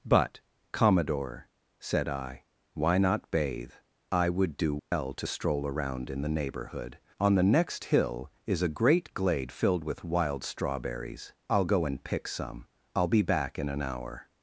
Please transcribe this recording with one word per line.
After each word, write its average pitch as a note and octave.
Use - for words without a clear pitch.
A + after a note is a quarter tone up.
"But, A2
Commodore," D2
said D2+
I, C2
"why D#2+
not G2
bathe? B1+
I F2+
would F2
do D#2
well C#2+
to -
stroll C#2+
around C2+
in C2+
the D2+
neighborhood. B1+
On G2+
the F#2
next C3+
hill B1+
is F2
a F2
great C3
glade D#2+
filled F2+
with D2+
wild D#2+
strawberries. A#1+
I'll G2+
go F2+
and C#2
pick -
some. A#1
I'll F2+
be G#2
back D#2+
in D2
an C#2+
hour." B1